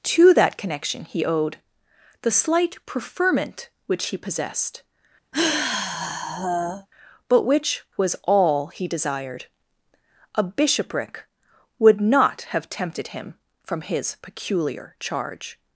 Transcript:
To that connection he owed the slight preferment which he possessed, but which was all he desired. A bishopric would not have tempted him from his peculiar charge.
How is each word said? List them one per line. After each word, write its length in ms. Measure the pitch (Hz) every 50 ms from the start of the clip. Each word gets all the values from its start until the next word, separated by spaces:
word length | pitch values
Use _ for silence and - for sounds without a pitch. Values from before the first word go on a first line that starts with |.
| -
To 300 | - - - 339 370 339
that 240 | 240 175 - -
connection 480 | - - 185 156 147 - - - - 165
he 200 | - - 165 -
owed 320 | - 165 156 156 156 - - _ _ _ _ _ _ _ _ _ _ _ _ -
the 80 | 233
slight 460 | 220 - - 311 320 339 359 339 - - _
preferment 840 | - - 262 - - - - 359 370 330 202 151 - - - - - _ _ _
which 200 | - 190 175 -
he 100 | - -
possessed, 680 | 180 - 202 - - 143 95 - - - - - - _ _ _ _ _ _ _ _ _ _ - 294 339 320 294 302 294 - 233 202 190 - - 170 170 - - - - - 165 170 185 180 175 175 170 170 185 196 196 _ _ _ - - - _ _ _
but 140 | 247 247 -
which 400 | 247 277 302 294 - - - - _ _
was 180 | - 190 180 - - -
all 440 | - 202 202 185 165 147 143 143
he 200 | 165 - - 185
desired. 580 | 175 175 156 - 151 139 135 135 131 127 - - _ _ _ _ _ _ _ _ _ _ _ _ _ _ _ _ _ -
A 80 | -
bishopric 840 | 202 180 - - 302 285 - - - - - 143 110 - - - - _ _ _ _ _ _ _ _ _ _ _
would 220 | 220 220 208 208
not 420 | 208 208 262 277 202 - - - - -
have 180 | - 165 - _
tempted 400 | - - 185 165 - - - -
him 260 | - 127 - - 160 _ _ _ _ _
from 200 | _ - - 160
his 340 | 151 - 190 143 - - - _
peculiar 760 | - - _ - - - 208 175 160 143 - - - - _ _
charge. 600 | - - 165 139 120 - 90 - - - - _ _ _ _